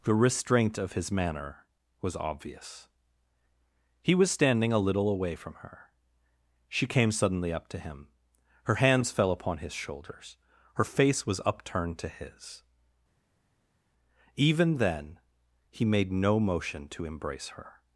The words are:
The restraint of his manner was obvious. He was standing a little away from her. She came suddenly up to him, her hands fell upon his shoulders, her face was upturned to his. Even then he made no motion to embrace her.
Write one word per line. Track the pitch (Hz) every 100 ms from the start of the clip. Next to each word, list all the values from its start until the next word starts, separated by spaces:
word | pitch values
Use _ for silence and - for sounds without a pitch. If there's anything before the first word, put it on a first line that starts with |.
The | -
restraint | 110 123 - - 123 110 107
of | 92
his | - 87
manner | 98 87 76 71 - _ _ _ _
was | 92
obvious. | 82 80 73 76 64 - - - _ _ _ _ _ _ _ _ _ _ _
He | -
was | 180 185
standing | - 143 117 113
a | 110
little | 98 98 104
away | 95 90
from | 78 -
her. | - 82 - - _ _ _ _ _ _ _ _
She | - 127
came | 131 113
suddenly | 107 101 92 87
up | 82 _
to | 87
him, | 82 71 71 _ _ _ _ _
her | -
hands | 107 135 131 120
fell | - 98
upon | 90 - 80
his | 80
shoulders, | - - 71 - - - - _ _ _ -
her | 113
face | - 139 139 -
was | 95
upturned | 101 - - 92 85 82
to | 80
his. | - - _ - - _ _ _ _ _ _ _ _ _ _ _ _ _ _ _ _ _ -
Even | 147 156 165 147
then | 101 78 73 80 _ _ _ _ _
he | -
made | 110 104 95
no | 95 98 107
motion | 104 85 - 82 71
to | -
embrace | 82 78 76 69 -
her. | - - - _